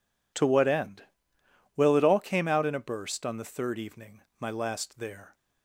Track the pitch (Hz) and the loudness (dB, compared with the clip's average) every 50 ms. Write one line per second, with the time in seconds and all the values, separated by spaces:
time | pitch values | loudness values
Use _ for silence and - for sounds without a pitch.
0 | _ _ _ _ _ _ _ - 151 135 131 135 135 135 143 156 117 101 98 - | _ _ _ _ _ _ _ 0 2 4 4 4 4 4 2 0 -2 -6 -12 -20
1 | - _ _ _ _ _ _ _ _ _ _ _ _ _ _ - 143 147 147 147 | -20 _ _ _ _ _ _ _ _ _ _ _ _ _ _ 2 4 6 6 6
2 | 147 156 185 208 - - 190 185 170 165 156 151 151 151 143 139 120 - 117 107 | 6 6 4 2 0 -2 -2 -2 0 2 0 0 0 0 -4 -6 -8 -8 -8 -8
3 | 98 - - - - 123 113 113 110 - - - 123 123 117 110 110 104 - 113 | -6 -8 -8 -6 -6 -8 -8 -8 -10 -10 -8 -6 -4 -4 -4 -6 -8 -10 -12 -18
4 | 110 104 104 107 _ _ _ _ 120 113 110 113 117 113 110 104 - - - 113 | -20 -20 -20 -20 _ _ _ _ -8 -6 -4 -4 -4 -4 -4 -6 -8 -12 -10 -10
5 | 113 107 101 98 101 - _ _ _ _ _ _ | -10 -10 -10 -14 -18 -20 _ _ _ _ _ _